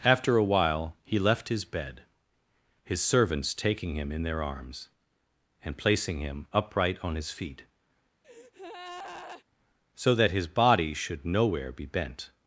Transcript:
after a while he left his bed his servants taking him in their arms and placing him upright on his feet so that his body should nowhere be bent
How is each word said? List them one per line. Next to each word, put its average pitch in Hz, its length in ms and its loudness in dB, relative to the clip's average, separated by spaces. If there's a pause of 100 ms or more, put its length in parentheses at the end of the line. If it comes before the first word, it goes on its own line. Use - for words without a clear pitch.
after 127 320 6
a 110 80 6
while 82 600 2
he 107 160 0
left 104 300 2
his 110 140 -2
bed 67 380 -8 (840)
his 90 200 -2
servants 82 500 2
taking 90 420 -2
him 73 160 -4
in 80 120 -4
their 80 180 -2
arms 65 480 -8 (760)
and 73 140 -6
placing 139 440 0
him 73 300 -8
upright 95 520 0
on 82 120 -2
his 80 140 -6
feet 73 360 -10 (2250)
so 123 220 2
that 110 160 2
his 90 160 -2
body 95 460 4
should 73 300 -8
nowhere 85 480 0
be 71 140 -12
bent - 440 -8 (160)